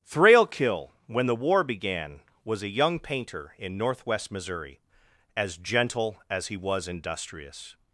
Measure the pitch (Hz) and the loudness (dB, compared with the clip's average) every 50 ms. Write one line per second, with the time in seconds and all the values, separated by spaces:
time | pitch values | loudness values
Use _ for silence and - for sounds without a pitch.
0 | _ - - 147 180 214 233 240 208 - - - 139 120 98 82 69 - _ _ | _ -6 2 6 10 10 10 10 8 4 0 0 0 0 0 -2 -6 -12 _ _
1 | _ - 113 120 127 123 120 113 127 156 190 196 170 131 117 92 104 98 92 85 | _ -4 -2 0 2 2 0 0 2 2 2 2 2 0 -6 -6 -4 -4 -4 -4
2 | 78 73 73 73 _ _ _ _ _ 110 110 98 104 101 101 120 143 165 170 160 | -6 -8 -12 -18 _ _ _ _ _ -6 -4 -4 -4 -6 0 2 2 2 0 -4
3 | - - 147 131 117 - - 80 73 78 - - 104 92 95 98 113 127 127 - | -6 -8 -8 -8 -8 -8 -12 -12 -12 -14 -16 -12 -10 -8 -4 -2 -2 -2 -2 -4
4 | - 120 110 104 - - 104 95 85 92 90 85 76 69 67 _ _ _ _ _ | -4 -4 -4 -4 -4 -8 -10 -10 -8 -8 -8 -8 -8 -12 -16 _ _ _ _ _
5 | _ _ _ _ _ _ _ 110 104 95 85 82 87 - 110 120 120 120 - 123 | _ _ _ _ _ _ _ -4 -4 -4 -6 -10 -6 0 2 2 2 2 0 -2
6 | 113 110 98 - _ _ 98 92 - - 107 95 92 98 98 98 85 90 90 85 | -4 -4 -6 -10 _ _ -6 -4 -4 -6 -8 -6 -4 -2 -2 -2 -2 -6 -8 -8
7 | 78 85 82 - - - - 78 71 69 - - - - - _ _ _ | -6 -6 -8 -8 -8 -12 -12 -14 -16 -16 -16 -18 -18 -18 -20 _ _ _